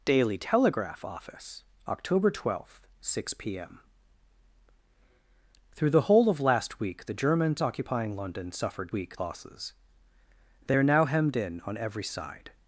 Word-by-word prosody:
"'DAILY 125 Hz, -8 st, +3 dB
TELEGRAPH' 240 Hz, +3 st, +1 dB
OFFICE, -, -, -13 dB, 0.2 s
"October 190 Hz, +3 st, +2 dB
twelfth, -, -, -6 dB
six -, -, -3 dB
P 95 Hz, -4 st, -7 dB
M 85 Hz, -, -15 dB, 1.9 s
"Through 150 Hz, -1 st, +1 dB
the 160 Hz, 0 st, +7 dB
whole 220 Hz, +8 st, +7 dB
of 195 Hz, -8 st, +3 dB
last 130 Hz, -5 st, +2 dB
week 95 Hz, -5 st, -6 dB
the -, -, -6 dB
Germans 160 Hz, +1 st, +1 dB
occupying 115 Hz, -5 st, -2 dB
London 95 Hz, -2 st, -8 dB
suffered 95 Hz, -, -6 dB
week -, -, -6 dB
losses. -, -, -9 dB, 1.0 s
They 135 Hz, -, +3 dB
are 135 Hz, 0 st, +5 dB
now 150 Hz, +3 st, +6 dB
hemmed 155 Hz, -2 st, +1 dB
in 90 Hz, -7 st, -4 dB
on 100 Hz, +2 st, -7 dB
every 110 Hz, -2 st, -5 dB
side. -, -, -8 dB
135 Hz, 135 wpm, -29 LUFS, 100-160 Hz, 1.9 s, the